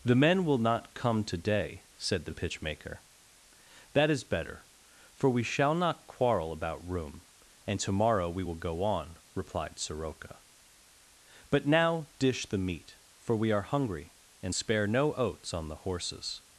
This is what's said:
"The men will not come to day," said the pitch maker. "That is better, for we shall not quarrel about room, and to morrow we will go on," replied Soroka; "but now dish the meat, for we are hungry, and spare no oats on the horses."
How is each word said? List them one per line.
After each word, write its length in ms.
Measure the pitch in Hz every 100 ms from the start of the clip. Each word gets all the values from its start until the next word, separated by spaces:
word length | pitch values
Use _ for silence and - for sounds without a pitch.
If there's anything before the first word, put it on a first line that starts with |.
"The 120 | 120
men 300 | 123 151 190
will 120 | 170 131
not 380 | 113 117 -
come 280 | - 127 110
to 120 | 107 87
day," 460 | 104 104 80 - - -
said 280 | - 95
the 80 | 76
pitch 280 | 78 85 -
maker. 420 | 80 76 - - - - - - - - - - -
"That 160 | 143 151
is 140 | 143
better, 420 | - 87 76 - - - - - -
for 160 | - 139
we 140 | 123
shall 320 | 113 - 143
not 320 | 165 175 - -
quarrel 440 | - 123 101 80
about 360 | 80 85 80 87
room, 400 | 90 76 76 - - - - -
and 120 | 98
to 100 | -
morrow 380 | 98 113 107 85
we 140 | 87
will 140 | 87 82
go 260 | 87 82
on," 360 | 104 92 80 82 - -
replied 420 | - 87 78 -
Soroka; 600 | - 76 80 - - - - - - - - - - - - - -
"but 160 | 143 139
now 380 | 160 165 165 147 -
dish 280 | 131 117 -
the 120 | 101
meat, 400 | 92 80 - - - -
for 180 | - 113
we 160 | 110
are 120 | 104
hungry, 500 | 92 143 131 82 78 - _ _
and 140 | 95
spare 360 | 90 - 107 101
no 260 | 120 151
oats 400 | - 113 78 -
on 160 | 87 78
the 80 | 78
horses." 640 | 98 87 - - - - -